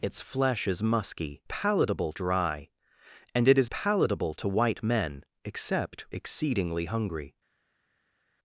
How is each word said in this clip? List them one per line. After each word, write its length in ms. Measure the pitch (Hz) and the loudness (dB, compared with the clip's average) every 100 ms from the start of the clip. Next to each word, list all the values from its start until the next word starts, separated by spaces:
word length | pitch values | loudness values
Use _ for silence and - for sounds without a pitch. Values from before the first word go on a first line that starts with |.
Its 200 | - - | -2 -4
flesh 460 | - 131 135 120 - | -4 0 2 2 -2
is 140 | 90 | 0
musky 600 | 110 113 - - 76 73 - | 2 0 -2 -4 -6 -8 -12
palatable 640 | - 202 202 113 90 82 | -4 0 2 2 0 -2
dry 540 | - 90 92 85 76 71 _ _ _ - - _ | -2 0 2 0 -4 -10 _ _ _ -20 -20 _
and 120 | 123 120 | 4 6
it 120 | 135 | 6
is 120 | 120 | 4
palatable 640 | - 202 208 123 92 85 | -2 0 2 2 2 -2
to 120 | 78 101 | -2 -2
white 360 | 98 117 - | 2 2 0
men 400 | 110 117 80 71 - _ | 0 0 -2 -6 -16 _
except 640 | 110 - - 185 95 - - | -10 -4 -2 -2 -2 -8 -12
exceedingly 760 | 98 - - 151 101 87 85 85 | -8 -2 0 2 0 0 -2 -2
hungry. 480 | 113 104 80 71 _ _ _ _ _ _ _ _ _ _ _ | -2 -2 -4 -8 _ _ _ _ _ _ _ _ _ _ _